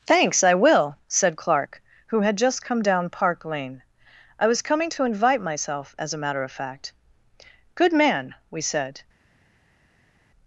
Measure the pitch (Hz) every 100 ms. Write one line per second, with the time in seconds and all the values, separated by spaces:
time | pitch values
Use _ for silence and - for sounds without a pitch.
0 | - 339 240 - 180 180 269 262 147 147
1 | _ - 185 160 - 147 147 - _ _
2 | _ 226 202 202 247 254 - 240 202 180
3 | 175 - 185 165 160 151 131 131 _ _
4 | _ - _ - 220 233 - 302 330 -
5 | 254 202 240 262 185 151 - 143 139 -
6 | 151 156 147 139 131 - 135 135 - _
7 | _ _ _ _ - _ _ - 349 311
8 | 294 156 131 - _ 165 - 156 135 143
9 | _ _ _ _ _ _ _ _ _ _
10 | _ _ _ _